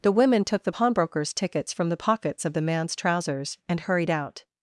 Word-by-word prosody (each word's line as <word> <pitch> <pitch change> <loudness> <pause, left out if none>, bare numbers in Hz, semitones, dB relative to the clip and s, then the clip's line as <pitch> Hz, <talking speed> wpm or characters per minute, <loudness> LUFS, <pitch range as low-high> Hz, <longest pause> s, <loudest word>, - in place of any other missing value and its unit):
The 205 - +6
women 235 0 +6
took 200 0 -1
the 185 - 0
pawnbroker's 175 -7 +1
tickets 170 -7 -2
from 180 -2 -1
the 170 - -1
pockets 180 -4 -1
of 165 - -3
the 160 - 0
man's 165 +1 -1
trousers 165 -6 -1
and 175 -2 -1
hurried 175 -1 +1
out. 150 -4 -3
170 Hz, 210 wpm, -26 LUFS, 160-200 Hz, -, The